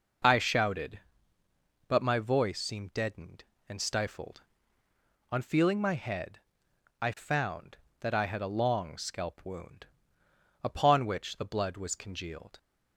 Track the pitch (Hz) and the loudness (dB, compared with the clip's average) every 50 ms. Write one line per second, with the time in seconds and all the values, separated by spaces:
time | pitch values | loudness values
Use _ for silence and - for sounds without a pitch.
0 | _ _ _ _ - 123 127 117 - - - 120 110 104 98 90 107 - 107 - | _ _ _ _ 6 6 6 6 4 2 4 4 4 2 0 -4 -6 -8 -10 -16
1 | - _ _ _ _ _ _ _ _ _ _ _ _ _ _ _ _ _ 127 123 | -20 _ _ _ _ _ _ _ _ _ _ _ _ _ _ _ _ _ 2 2
2 | 123 123 120 120 110 113 131 139 123 98 90 - - - 113 104 101 98 _ 110 | 4 4 2 2 2 2 4 4 4 2 -2 -6 -6 -6 -6 -8 -10 -6 _ -2
3 | 113 110 - - 82 87 90 - - _ _ _ _ - 104 98 - - - 110 | -4 -4 -4 -8 -16 -16 -18 -20 -20 _ _ _ _ -12 -8 -6 -4 -2 0 -2
4 | 107 101 - - - - - - _ _ _ _ _ _ _ _ _ _ _ _ | -2 -2 -6 -10 -12 -12 -14 -20 _ _ _ _ _ _ _ _ _ _ _ _
5 | _ _ _ _ _ _ 120 127 127 - - 156 165 180 202 208 208 196 185 123 | _ _ _ _ _ _ -4 -4 -4 0 2 4 4 4 2 2 0 -2 -2 -2
6 | - 123 101 90 82 - - - _ _ _ _ _ _ _ _ _ _ _ _ | -4 -4 -4 -4 -6 -8 -12 -20 _ _ _ _ _ _ _ _ _ _ _ _
7 | 117 120 110 - - - 147 147 135 101 85 - - 98 - - - _ _ _ | -4 -4 -4 -4 -4 -2 0 0 0 -2 -4 -8 -12 -16 -20 -20 -20 _ _ _
8 | - 117 110 107 104 92 95 98 101 95 104 110 120 123 120 107 90 78 80 - | -4 0 2 2 0 0 -2 -4 -4 -2 0 2 2 2 2 0 -2 -6 -10 -10
9 | - - - - 90 82 - - - 95 92 85 82 - - - - - _ _ | -10 -8 -6 -6 -6 -6 -6 -10 -12 -10 -10 -10 -12 -14 -18 -20 -20 -20 _ _
10 | _ _ _ _ _ _ _ _ _ _ _ _ - 123 - - - 143 143 139 | _ _ _ _ _ _ _ _ _ _ _ _ -8 -6 -2 4 6 6 8 6
11 | 123 107 98 - - - - _ 107 101 - 107 101 92 87 98 95 90 - - | 4 0 -2 -4 -4 -10 -8 _ -8 -4 -2 -2 -2 -2 -4 -6 -6 -6 -6 -6
12 | - 98 92 - 92 82 80 73 - - - - _ _ _ _ _ _ _ | -8 -10 -10 -8 -8 -8 -10 -12 -14 -18 -20 -20 _ _ _ _ _ _ _